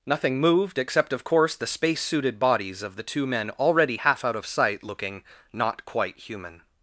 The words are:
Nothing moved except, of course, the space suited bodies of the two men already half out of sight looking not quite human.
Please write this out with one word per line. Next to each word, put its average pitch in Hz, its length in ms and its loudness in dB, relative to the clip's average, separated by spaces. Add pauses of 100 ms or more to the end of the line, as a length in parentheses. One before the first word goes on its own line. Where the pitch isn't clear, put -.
Nothing 139 340 0
moved 170 400 2
except, 139 340 0
of 123 100 -6
course, 160 320 4
the 123 120 -6
space 160 340 0
suited 131 380 -2
bodies 101 420 2
of 98 140 -8
the 110 80 -10
two 139 240 -4
men 110 240 -2
already 151 460 2
half 135 280 2
out 117 140 0
of 104 100 -8
sight 107 360 0
looking 98 400 -8 (300)
not 113 320 -2
quite 98 320 -4
human. 87 460 -12 (200)